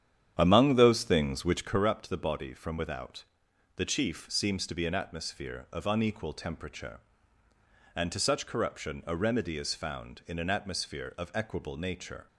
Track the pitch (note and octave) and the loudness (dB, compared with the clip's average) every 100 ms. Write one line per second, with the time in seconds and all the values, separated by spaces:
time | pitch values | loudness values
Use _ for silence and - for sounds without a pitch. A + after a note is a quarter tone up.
0 | _ _ _ - F2 G#2 C#3+ B2 A#2+ A#2 | _ _ _ 4 8 10 8 8 8 8
1 | - E2+ C#2+ C2+ F2 F2+ - G2+ G#2+ G#2 | 4 4 4 0 0 0 0 2 2 0
2 | - F2 D#2+ D2 C2+ B1+ - D#2+ D#2+ C2 | -6 -4 -2 -4 -8 -8 -8 -4 -4 -6
3 | B1+ - - _ _ _ _ - F2+ - | -10 -16 -20 _ _ _ _ -4 -2 0
4 | A#2 D#2+ - - G#2 F#2+ - E2 E2 F#2 | 0 -2 -4 -2 0 -2 -4 -2 0 -2
5 | - E2 - - C2+ B1 B1+ E2+ G2+ G#2+ | -4 -8 -10 -10 -10 -10 -8 -6 0 2
6 | A2 - D#2 - F2+ D#2+ D2+ - B1+ A1 | 0 -2 -8 -6 -8 -8 -12 -12 -12 -14
7 | _ _ _ _ _ _ _ _ - E2 | _ _ _ _ _ _ _ _ -12 -4
8 | E2+ G2 - D3 - B2 F#2+ - - C#2+ | -4 0 0 0 -2 -2 -2 -2 -8 -8
9 | D2 E2+ A2 A#2+ E2+ D2+ D2 - D#2+ C2+ | -4 0 0 0 -2 -6 -6 -6 -6 -8
10 | A#1+ A#1+ - E2+ F2 G2+ G2 E2+ - C#2+ | -10 -16 -8 -4 -2 -2 -2 -8 -6 -8
11 | C2 - F2 A2 A2 F2 D2 C#2+ F#2 F2+ | -8 -8 -6 -6 -6 -6 -6 -6 -6 -6
12 | - - - | -10 -14 -14